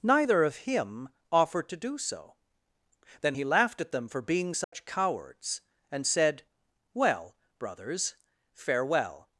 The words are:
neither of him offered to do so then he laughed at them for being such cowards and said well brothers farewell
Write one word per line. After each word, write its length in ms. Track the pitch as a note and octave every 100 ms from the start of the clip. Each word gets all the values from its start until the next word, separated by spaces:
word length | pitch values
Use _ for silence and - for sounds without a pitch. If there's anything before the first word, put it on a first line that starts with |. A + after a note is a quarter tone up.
neither 400 | A3 C#4+ C#4+ F#3+
of 140 | D#3 -
him 520 | - F#3+ G#2 A2 C3 _ _
offered 380 | E3 D#3+ F3 -
to 80 | E3+
do 200 | A#3+ C#4+
so 380 | - E2 D2+ _ _ _ _ _ _ _ _ -
then 140 | D3
he 120 | C3+
laughed 360 | C#3 F3 A#3 -
at 120 | D#3+
them 160 | C3 A#2
for 140 | C3
being 340 | A2 F3 F3+
such 320 | E3 - - -
cowards 760 | - F#3+ A2+ C2+ - - - _ _ _
and 140 | C#3 C3+
said 380 | F3 D#3 C#3+ _ _ _ _ _
well 420 | A#3 B3+ F#2+ E2+ _ _ _
brothers 560 | G#2+ F2+ G#2 F3+ - - _ _ _
farewell 760 | - - B2 C3+ D#3+ G2 D2 -